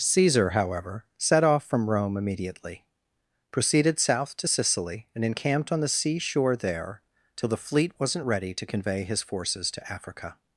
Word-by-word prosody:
Caesar, 165 - +5
however, 95 +1 -3
set 160 0 +5
off 150 -2 +5
from 115 -5 -1
Rome 100 -2 0
immediately, 95 -2 -7 0.7
proceeded 155 +1 +3
south 140 0 +2
to - - -4
Sicily, 90 +6 +1
and 115 - -5
encamped 140 +7 -1
on 165 - +1
the 150 - 0
sea 155 +4 +1
shore 130 -6 +1
there 90 -8 -6 0.3
till 120 - -3
the 110 - -1
fleet 150 +4 0
wasn't 135 +3 -1
ready 95 -6 -2
to - - -7
convey 100 -2 -4
his - - -2
forces - - -3
to - - -11
Africa. - - -12
115 Hz, 165 wpm, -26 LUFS, 100-150 Hz, 0.7 s, Caesar